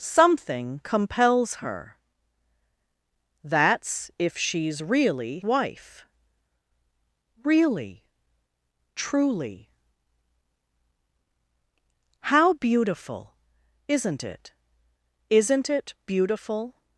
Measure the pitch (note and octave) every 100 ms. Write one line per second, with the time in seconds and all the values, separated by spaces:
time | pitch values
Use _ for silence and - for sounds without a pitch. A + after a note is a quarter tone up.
0 | - - E4+ E4 - B2 B2 C#3 - G#3+
1 | G3+ - A#3+ B3 A#3 - C3 F#2 - _
2 | _ _ _ _ _ _ _ _ _ _
3 | _ _ _ _ D3 D#3 D#3+ A#3+ - -
4 | - - E3+ - - E3+ D#3+ D3+ D#3+ C4
5 | B3+ C3+ A#2 D#3 G3+ C4+ G3 - - -
6 | _ _ _ _ _ _ _ _ _ _
7 | _ _ _ A3+ C4+ D#4+ E4 F#3+ G#2 -
8 | _ _ _ _ _ _ _ _ _ -
9 | - C#4+ C#4+ G3+ B2 F#2 - _ _ _
10 | _ _ _ _ _ _ _ _ _ _
11 | _ _ _ _ _ _ _ _ _ _
12 | _ _ - C#4+ E4+ D#4 A#3+ A#3+ G#3+ E3+
13 | - G#2+ G#2+ _ _ _ _ _ - C#4+
14 | A3 C#3 G#2+ F2+ - _ _ _ _ _
15 | _ _ _ A3 G#3+ C4+ C4 D4 - -
16 | - F#3+ F#3 G#3+ - G#3+ A#3+ _ _